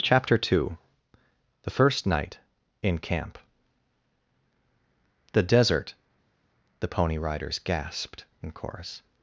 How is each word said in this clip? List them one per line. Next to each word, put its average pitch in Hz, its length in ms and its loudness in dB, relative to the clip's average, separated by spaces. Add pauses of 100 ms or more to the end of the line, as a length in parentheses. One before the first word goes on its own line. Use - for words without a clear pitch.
CHAPTER 127 360 4
two 82 380 0 (840)
THE - 80 -8
FIRST 135 380 2
NIGHT 80 320 -2 (420)
IN 90 160 0
CAMP 80 400 -6 (2000)
"The 107 100 4
desert?" 104 500 4 (880)
the 87 80 -4
Pony 80 300 0
Riders 76 420 -4
gasped - 640 -6 (180)
in 82 80 -8
chorus. - 540 -12 (200)